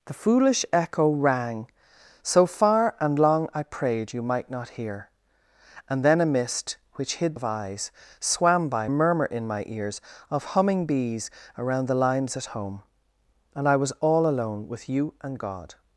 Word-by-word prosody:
The - - -10
foolish 255 +3 +4
echo 170 -2 +3
rang 125 -6 0 0.6
So 180 0 +6
far 220 +4 +3
and 150 -1 +1
long 155 +1 +4
I 150 - -3
prayed 115 -7 -3
you 120 -1 -5
might 125 0 -2
not 125 -2 -9
hear. 105 -3 -9 0.8
And 135 0 -2
then 160 +3 +7
a - - +5
mist, 125 -6 -1 0.2
which 135 -2 -4
hid 165 -2 -2
of - - -9
eyes, 105 -2 -5 0.3
Swam 175 -2 +3
by 110 -1 -2
a - - -3
murmur 155 +1 +3
in 115 -1 -5
my 105 -2 -4
ears 105 -2 -7 0.3
Of 145 -2 -4
humming 190 -2 +3
bees 120 -7 -2 0.3
around 130 +1 -2
the 130 -1 +1
limes 130 0 +1
at 130 - -8
home; 100 -2 -9 0.7
And 140 +1 -1
I 140 - +6
was 140 0 0
all 160 +1 +4
alone 110 -7 -3
with 120 -3 -11
you 140 +4 -2
and 135 -2 -8
God. 95 -7 -9
135 Hz, 175 wpm, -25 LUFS, 115-155 Hz, 0.8 s, then